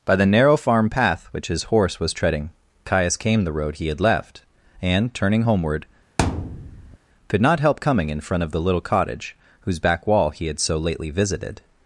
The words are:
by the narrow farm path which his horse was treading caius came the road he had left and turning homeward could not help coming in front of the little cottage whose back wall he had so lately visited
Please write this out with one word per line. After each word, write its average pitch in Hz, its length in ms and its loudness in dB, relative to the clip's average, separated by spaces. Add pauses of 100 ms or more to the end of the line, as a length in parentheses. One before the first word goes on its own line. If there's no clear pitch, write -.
by 95 120 4
the 95 100 4
narrow 127 320 6
farm 113 320 2
path 110 420 0
which - 160 -8
his - 240 -4
horse 101 280 2
was 82 120 -2
treading 78 380 -2 (360)
caius 90 300 0
came 110 280 0
the 82 80 -2
road 76 240 -4
he 85 100 -8
had 78 160 -4
left 104 400 0 (400)
and 95 320 0
turning 107 300 0
homeward 82 440 0 (1400)
could 98 120 0
not 143 200 2
help 147 180 2
coming 101 300 0
in 76 100 -6
front 87 240 -2
of 78 80 -4
the 80 100 -2
little 87 200 0
cottage - 560 -4 (240)
whose 87 180 -4
back 85 300 0
wall 95 220 4
he 80 160 -8
had 76 120 -6
so 80 200 -2
lately 78 320 -4
visited 90 520 -4 (240)